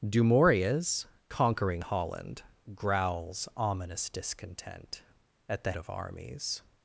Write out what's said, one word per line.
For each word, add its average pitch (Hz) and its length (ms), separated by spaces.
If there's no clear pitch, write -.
Dumouriez, 117 1000
conquering 101 520
Holland, 85 600
growls 92 800
ominous 92 540
discontent, - 960
at 101 160
the 92 100
of 85 140
Armies. 92 720